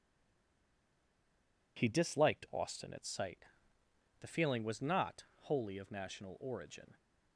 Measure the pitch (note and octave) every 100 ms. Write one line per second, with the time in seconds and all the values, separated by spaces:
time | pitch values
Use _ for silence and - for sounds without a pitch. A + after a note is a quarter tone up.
0 | _ _ _ _ _ _ _ _ _ _
1 | _ _ _ _ _ _ _ - B2 D3+
2 | E3+ C3 D3 - - - - - F2+ -
3 | - - F#2+ - - _ _ _ _ _
4 | _ _ - - D#3+ B2 A2 A2 C3+ F#3
5 | G#2+ - - _ - D3 G#2+ F#2+ G2 G2+
6 | F#2+ - G2 F2+ C3 A2 D2+ - - -
7 | _ _ _